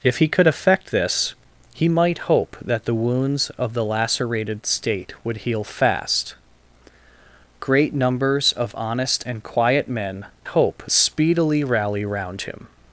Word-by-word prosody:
If 125 -2 +2
he 160 - +4
could 180 +2 +4
effect 190 +5 +3
this, - - +1 0.4
he 145 +8 0
might 170 0 +2
hope - - 0
that 115 -2 -2
the 115 - -1
wounds 130 +4 0
of 125 -3 -3
the 115 -1 -1
lacerated 110 0 -2
State - - -2
would 115 -1 -5
heal 110 0 -3
fast. - - 0 1.2
Great 135 - +2
numbers 135 +1 +2
of 120 - -4
honest 115 +4 -1
and 115 -3 -7
quiet 120 +6 +1
men 100 -5 -6 0.2
hope - - 0
speedily 155 -2 +3
rally 105 -5 -1
round 100 -2 -6
him. - - -11
120 Hz, 140 wpm, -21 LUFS, 110-140 Hz, 1.2 s, he